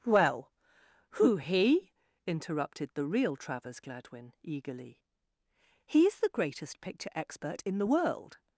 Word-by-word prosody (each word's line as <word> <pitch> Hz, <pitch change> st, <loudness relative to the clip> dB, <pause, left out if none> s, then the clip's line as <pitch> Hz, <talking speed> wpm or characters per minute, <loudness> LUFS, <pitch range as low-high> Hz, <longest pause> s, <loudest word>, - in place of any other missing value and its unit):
"Well, 215 Hz, -4 st, +4 dB, 0.6 s
who 260 Hz, -, +5 dB
he?" 190 Hz, -, +3 dB, 0.3 s
interrupted 155 Hz, -4 st, -4 dB
the 145 Hz, -, -3 dB
real 220 Hz, -, +1 dB
Travers 125 Hz, -2 st, -9 dB
Gladwin, 125 Hz, -2 st, -15 dB
eagerly. 135 Hz, -5 st, -10 dB, 0.8 s
"He's 335 Hz, +7 st, +5 dB
the 435 Hz, -, +2 dB
greatest -, -, -4 dB
picture -, -, -9 dB
expert -, -, -7 dB
in 195 Hz, 0 st, -2 dB
the 200 Hz, 0 st, 0 dB
world!" 320 Hz, +7 st, 0 dB
170 Hz, 120 wpm, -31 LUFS, -, 0.8 s, who